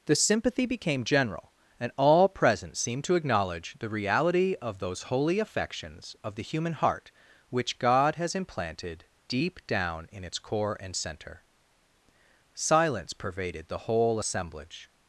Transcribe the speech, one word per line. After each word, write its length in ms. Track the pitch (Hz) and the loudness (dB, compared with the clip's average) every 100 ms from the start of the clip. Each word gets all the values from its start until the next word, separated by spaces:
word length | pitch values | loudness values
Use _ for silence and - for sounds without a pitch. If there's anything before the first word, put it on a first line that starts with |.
The 100 | - | 2
sympathy 500 | 147 - 214 247 - | 2 4 4 2 0
became 380 | 247 247 170 135 | -2 -2 -2 -2
general; 500 | 113 143 120 87 - _ _ _ | 2 2 2 -4 -12 _ _ _
and 120 | 120 | -6
all 320 | - 139 160 190 | 2 6 8 6
present 480 | - 139 101 85 | 6 4 4 -4
seemed 280 | - 76 127 | -4 -4 -4
to 120 | - | 0
acknowledge 600 | 180 147 107 95 85 - - | 0 4 2 2 -4 -10 -10
the 100 | 110 | -6
reality 640 | 107 98 110 165 175 190 - | -4 2 2 4 2 0 -2
of 200 | 120 104 | -6 -6
those 300 | 92 92 - | -6 -6 -2
holy 280 | 127 151 196 | 0 0 0
affections 800 | 220 - 82 - 80 85 - - | -2 -4 -4 -8 -12 -16 -18 -12
of 120 | 107 | -10
the 80 | 104 | -8
human 300 | 101 156 165 | -6 -4 -4
heart 380 | 156 135 80 - _ - - _ | 0 0 0 -10 _ -20 -20 _
which 300 | 123 120 - | -4 -2 0
God 360 | 123 127 147 | 4 4 4
has 180 | 156 170 | 0 -4
implanted 720 | 190 - - 82 80 87 82 - _ _ | -4 -6 -6 -8 -8 -10 -10 -16 _ _
deep 380 | 123 175 - - | -2 -2 -4 -4
down 400 | 107 87 82 82 | -2 -2 -4 -10
in 120 | 104 | -12
its 160 | 90 - | -12 -12
core 360 | - 107 104 107 | -4 -2 -2 -4
and 160 | 95 | -8
center. 480 | 87 - 78 - 85 _ _ _ _ _ _ _ _ _ _ _ | -8 -8 -10 -14 -18 _ _ _ _ _ _ _ _ _ _ _
Silence 580 | - - 156 165 110 76 | -6 4 4 4 -2 -6
pervaded 540 | - 98 90 90 78 80 | -8 -8 -4 -6 -6 -8
the 180 | 90 | -8
whole 340 | - 113 117 113 | 0 2 2 0
assemblage. 720 | - 101 85 76 73 - - _ | -2 -4 -6 -10 -14 -18 -20 _